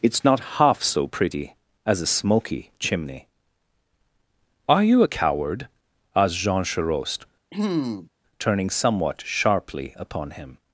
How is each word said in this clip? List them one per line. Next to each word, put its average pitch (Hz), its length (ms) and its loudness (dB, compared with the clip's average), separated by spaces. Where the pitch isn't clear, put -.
It's - 240 0
not 131 320 2
half 143 240 4
so - 260 -2
pretty 73 520 -4
as 101 140 2
a 82 80 -4
smoky 101 720 -2
chimney." 71 480 -6
"Are 190 160 6
you 233 180 6
a 190 60 6
coward?" 73 640 -2
asked 95 220 2
Jean 95 280 0
Charost, 80 600 -4
turning 98 320 0
somewhat 98 500 0
sharply - 800 -2
upon 73 320 -8
him. 65 260 -16